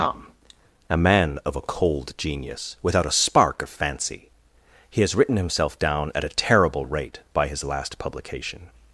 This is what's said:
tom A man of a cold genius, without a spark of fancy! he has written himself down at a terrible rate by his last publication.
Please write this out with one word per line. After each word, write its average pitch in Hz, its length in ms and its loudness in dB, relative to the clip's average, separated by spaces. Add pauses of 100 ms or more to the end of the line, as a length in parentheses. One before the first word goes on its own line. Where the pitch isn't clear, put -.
tom - 300 -4 (580)
A 80 80 2
man 85 480 4
of 73 100 -2
a 69 60 -4
cold 73 560 -2
genius, - 640 -8
without 87 240 2
a 73 60 -4
spark - 500 2
of - 60 -4
fancy! - 600 -6 (600)
he 110 120 0
has 87 120 2
written 117 220 2
himself 85 420 0
down 76 380 0
at 76 80 -2
a 76 60 -4
terrible 85 560 4
rate 69 340 -6 (140)
by 73 140 2
his 71 180 -8
last 69 320 -6
publication. - 720 -10 (240)